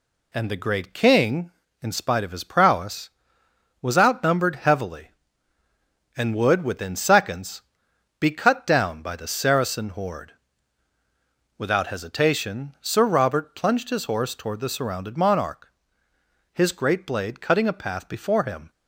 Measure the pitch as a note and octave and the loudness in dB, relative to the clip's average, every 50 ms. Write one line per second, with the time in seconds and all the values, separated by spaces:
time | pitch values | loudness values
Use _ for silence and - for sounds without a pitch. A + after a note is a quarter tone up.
0 | _ _ _ _ _ _ - A#2 A2+ G#2 G#2 F2+ - G#2+ G#2 G2 F#2 - _ - | _ _ _ _ _ _ -6 -6 -4 -4 -6 -6 -2 -2 -2 -2 -4 -8 _ 2
1 | - A#3+ C4+ G3+ B2+ G#2+ B2 E3 F3 F3 _ _ _ _ _ _ - A2+ G2+ - | 4 6 6 6 4 2 0 -4 -4 -8 _ _ _ _ _ _ -8 -6 -6 -4
2 | _ - B2 A2+ G2+ F2 F2+ E2+ - _ - F3 F#3 F#3 B2 E2 F2+ G#2 - - | _ 0 0 0 0 -4 -8 -12 -12 _ 2 4 6 6 4 2 -2 -8 -10 -12
3 | - - _ _ _ _ _ _ _ _ _ _ _ _ _ _ - B2+ B2 F3 | -14 -18 _ _ _ _ _ _ _ _ _ _ _ _ _ _ -4 0 4 4
4 | G3+ B3 B3+ B3+ - D#3+ E3+ F3+ F3 F3+ D3+ - - D3+ D3+ C3+ A#2 F2+ D#2+ D2+ | 4 4 4 2 0 0 2 2 0 -2 -2 0 2 2 2 2 0 -8 -10 -14
5 | D#2 _ _ _ _ _ _ _ _ _ _ _ _ _ _ _ _ _ _ _ | -18 _ _ _ _ _ _ _ _ _ _ _ _ _ _ _ _ _ _ _
6 | _ _ _ - A#2+ A#2 A2 G#2+ A#2 B2+ E3 F#3 D#3+ B2 G2+ - G#2 F#2 F#2 - | _ _ _ -4 -2 -2 0 2 4 4 4 4 2 -4 -4 -4 -6 -8 -6 -4
7 | - - G3 G3+ - - F2 F2 F#2 - - - _ _ _ _ _ _ _ _ | 4 6 6 4 4 2 -10 -10 -10 -14 -16 -18 _ _ _ _ _ _ _ _
8 | _ _ _ _ D3+ D#3 D3+ - - A#3 C4 C4 - - D#3+ C3+ G#2 F2 D#2+ D#2 | _ _ _ _ -2 -2 -2 4 2 2 2 2 0 2 2 2 2 0 -4 -8
9 | D#2+ F2 F2 E2+ D#2+ - - - - C3+ C#3 C3+ B2+ - - A#2+ G#2+ G#2 F2+ G#2 | -10 -10 -10 -8 -8 -8 -8 0 2 2 4 4 2 0 -4 -6 -8 -8 -8 -8
10 | G2 F#2 E2 D2+ - - _ _ _ _ _ _ _ _ _ _ _ _ _ _ | -8 -8 -8 -10 -14 -18 _ _ _ _ _ _ _ _ _ _ _ _ _ _
11 | _ _ _ _ _ _ _ _ _ _ _ - G#2+ G2 A2 G2+ F#2 - G2+ E2+ | _ _ _ _ _ _ _ _ _ _ _ -10 -2 0 2 0 0 -2 -6 -10
12 | E2+ E2 - - D#3 D#3+ D3 - - G#2 G2 A#2+ C#3 C#3+ - _ - - - G#3+ | -10 -10 0 2 2 2 2 0 -4 -6 -8 -8 -10 -12 -16 _ -8 -2 2 2
13 | A#3 A#3 F3+ C#3 C3 B2+ C3 D3+ D3+ _ _ - - G3 A#3+ A#3+ - - B3 G#3+ | 2 4 4 4 4 4 2 -2 -4 _ _ -2 0 0 0 0 -2 -4 -6 -6
14 | - - A2 G#2+ B2 - - - - A2+ G#2 G#2+ C3+ B2+ - - B2+ G#2+ F#2 F#2 | -4 -4 -2 -2 -2 -4 -6 -8 -6 -8 -6 -4 -6 -6 -6 -6 -6 -6 -6 -6
15 | F#2+ G#2 A#2 D#3 F3+ G3+ G3+ E3+ G#2 D#2 C#2+ _ - _ _ _ _ _ _ _ | -8 -8 -4 0 2 2 2 2 0 -4 -8 _ -20 _ _ _ _ _ _ _
16 | _ _ _ _ _ _ _ _ _ _ _ - F3 F3 F3+ - C3 C3 E3+ F#3 | _ _ _ _ _ _ _ _ _ _ _ 0 0 0 0 -2 0 0 0 0
17 | - - C3 G#2+ F#2+ G#2 B2 - - - E3+ G3+ A3 G#3+ - - - G#2 F#2 F#2 | -2 -6 -4 -4 -4 -6 -8 -10 -2 0 0 2 2 -2 -4 -4 -8 -6 -6 -6
18 | - _ - - - - G#3 A3 D3 G#2+ F2+ D#2 D#2 D#2+ _ _ _ | -8 _ -12 -10 -4 -2 -2 0 0 -4 -8 -10 -14 -20 _ _ _